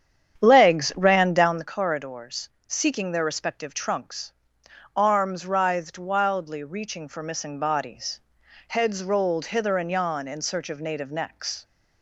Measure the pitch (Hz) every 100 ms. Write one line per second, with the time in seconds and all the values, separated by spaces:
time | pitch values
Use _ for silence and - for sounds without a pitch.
0 | _ _ _ _ 220 269 196 165 139 -
1 | 190 190 185 175 170 170 156 - 185 151
2 | 135 123 120 - - _ _ - 311 262
3 | 185 170 156 - 139 - 147 - - 175
4 | - - - _ _ _ - - - -
5 | 214 202 190 180 180 190 185 180 160 -
6 | 180 196 196 190 156 151 143 196 214 -
7 | 151 165 156 160 151 143 151 151 127 -
8 | - - _ _ _ - _ 226 233 196
9 | 185 202 190 165 - 226 214 185 170 185
10 | 175 151 139 151 - 180 156 143 160 151
11 | 139 156 156 _ - - - _ _ _